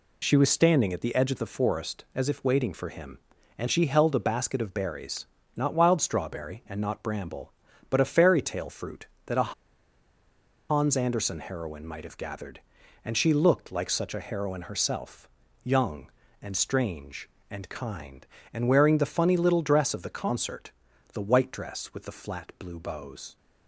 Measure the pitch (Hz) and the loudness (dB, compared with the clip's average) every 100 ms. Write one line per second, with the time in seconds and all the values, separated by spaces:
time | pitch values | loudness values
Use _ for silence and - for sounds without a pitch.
0 | _ _ - 143 139 - 165 156 101 90 | _ _ 4 6 6 6 6 6 4 0
1 | 123 127 131 131 110 - 123 80 78 - | 0 2 0 0 -4 0 0 0 -6 -12
2 | - 127 131 139 131 135 120 - 85 80 | -10 -4 -2 0 0 2 0 -4 -8 -8
3 | 71 67 _ _ _ - 123 - 143 147 | -14 -16 _ _ _ -6 -2 0 4 4
4 | 156 139 110 113 - - 107 104 95 73 | 4 2 0 -2 -2 -4 -4 -4 -4 -6
5 | 67 - - _ _ - 131 160 170 180 | -10 -12 -12 _ _ -6 -2 4 4 4
6 | - 101 78 78 73 101 - 98 104 104 | 0 -2 -2 -8 -10 -12 -8 -4 -4 -4
7 | 110 107 85 71 - _ _ _ _ 131 | -4 -4 -6 -8 -12 _ _ _ _ 2
8 | 135 - 180 170 - 95 76 - - - | 4 6 6 4 0 -6 -8 -8 -10 -10
9 | - _ - 123 120 - _ _ _ _ | -18 _ -4 -2 -2 -6 _ _ _ _
10 | _ _ _ _ _ _ _ 147 147 135 | _ _ _ _ _ _ _ 2 2 2
11 | 123 117 - 82 - 90 82 76 80 80 | 0 0 -4 -6 -10 -8 -8 -8 -10 -10
12 | 80 - 78 73 71 - _ _ - _ | -12 -10 -10 -8 -12 -16 _ _ -20 _
13 | 113 113 165 147 170 - - 92 90 - | -6 0 2 6 6 4 -2 -6 -4 -4
14 | 104 104 - 104 101 92 87 104 - 107 | -4 -6 -6 -4 -4 -6 -8 -4 -4 -4
15 | 62 - - _ _ _ 127 131 113 73 | -8 -18 -20 _ _ _ 0 2 2 -4
16 | - _ _ _ 104 98 - 131 117 78 | -14 _ _ _ -8 -4 0 0 0 -4
17 | 71 - - _ _ 104 98 - 117 95 | -10 -14 -16 _ _ -12 -10 -8 -6 -8
18 | 71 67 - - - 117 120 135 151 151 | -10 -16 -20 -20 -12 -2 4 6 6 4
19 | 143 - 170 180 175 175 147 147 143 98 | 2 2 2 4 4 2 4 2 2 -4
20 | 101 - 131 117 - - - _ _ _ | -8 -6 -4 -2 -4 -10 -14 _ _ _
21 | _ - 101 123 131 - - - - 104 | _ -8 4 4 4 -8 -10 -10 -12 -10
22 | - - - 90 87 _ 90 85 82 78 | -12 -10 -8 -8 -10 _ -10 -8 -8 -8
23 | 71 65 - _ _ _ | -10 -14 -18 _ _ _